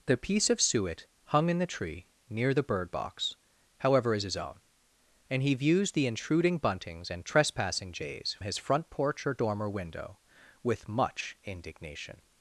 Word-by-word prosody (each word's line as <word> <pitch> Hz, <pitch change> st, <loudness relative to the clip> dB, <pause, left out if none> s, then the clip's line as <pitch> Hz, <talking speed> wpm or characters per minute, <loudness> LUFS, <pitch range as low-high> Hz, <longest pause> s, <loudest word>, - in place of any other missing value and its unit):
The 130 Hz, -3 st, +5 dB
piece 205 Hz, -, +3 dB
of 240 Hz, -1 st, +3 dB
suet 90 Hz, -, +3 dB, 0.2 s
hung 150 Hz, +3 st, +4 dB
in 175 Hz, 0 st, +2 dB
the 180 Hz, -, +1 dB
tree 85 Hz, -, -8 dB, 0.2 s
near 125 Hz, +5 st, +1 dB
the 150 Hz, -, +3 dB
bird 100 Hz, -9 st, -2 dB
box, -, -, -3 dB, 0.4 s
however, 130 Hz, -4 st, +4 dB
is 105 Hz, -, -1 dB
his 95 Hz, -3 st, -3 dB
own, -, -, -8 dB, 0.7 s
and 130 Hz, 0 st, 0 dB
he 140 Hz, 0 st, +4 dB
views 165 Hz, +8 st, +3 dB
the 145 Hz, -5 st, +2 dB
intruding 165 Hz, +9 st, +2 dB
buntings 90 Hz, -, -3 dB
and 90 Hz, 0 st, -8 dB
trespassing 145 Hz, -, +2 dB
jays 85 Hz, -, -5 dB
his -, -, -3 dB
front 145 Hz, +5 st, 0 dB
porch 145 Hz, +1 st, -2 dB
or 140 Hz, -, +1 dB
dormer 105 Hz, -3 st, -1 dB
window 95 Hz, -5 st, -9 dB, 0.4 s
with -, -, -2 dB
much -, -, -2 dB
indignation. 85 Hz, -5 st, -12 dB
125 Hz, 165 wpm, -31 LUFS, 95-150 Hz, 0.7 s, The